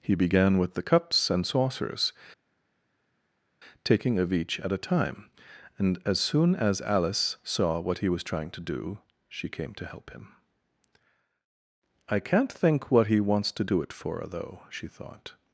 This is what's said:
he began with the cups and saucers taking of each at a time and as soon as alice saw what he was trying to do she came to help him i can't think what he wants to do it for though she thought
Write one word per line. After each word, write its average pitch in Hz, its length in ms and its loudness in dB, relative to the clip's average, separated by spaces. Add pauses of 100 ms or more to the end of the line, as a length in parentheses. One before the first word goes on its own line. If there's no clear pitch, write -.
he 101 140 2
began 95 420 4
with 90 160 0
the - 80 -4
cups - 480 2
and 90 160 2
saucers - 640 -2 (1700)
taking 117 320 4
of 92 160 2
each 85 280 -2
at 92 120 -2
a 95 100 -4
time 117 460 -2 (480)
and 92 280 0
as 98 160 0
soon 170 340 2
as 101 260 0
alice 95 640 0
saw 85 380 0
what 90 180 -2
he 101 80 -2
was 87 160 0
trying 80 280 -6
to - 100 -12
do 82 380 -6 (300)
she - 200 -10
came - 260 -8
to - 100 -10
help - 260 -16
him - 220 -18 (1700)
i 101 140 0
can't 247 320 0
think 156 400 0
what 117 160 6
he 107 140 4
wants 104 320 0
to 104 120 -2
do 92 160 2
it - 100 -8
for 82 360 -8
though 87 420 -10
she - 180 -12
thought - 460 -16 (200)